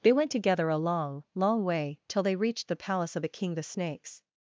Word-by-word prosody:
They 225 Hz, -, +10 dB
went 290 Hz, +3 st, +4 dB
together 190 Hz, -10 st, +3 dB
a 155 Hz, -, +3 dB
long, 155 Hz, -3 st, -1 dB
long 200 Hz, +3 st, +3 dB
way, 150 Hz, -5 st, -1 dB
till 200 Hz, -, +1 dB
they 190 Hz, -1 st, +2 dB
reached 225 Hz, +4 st, -1 dB
the 175 Hz, -, -1 dB
palace 180 Hz, -1 st, -2 dB
of -, -, -3 dB
the 160 Hz, -, -1 dB
King 175 Hz, +2 st, -4 dB
the 160 Hz, -, -4 dB
Snakes. 165 Hz, -3 st, -6 dB
180 Hz, 230 wpm, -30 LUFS, 160-200 Hz, -, They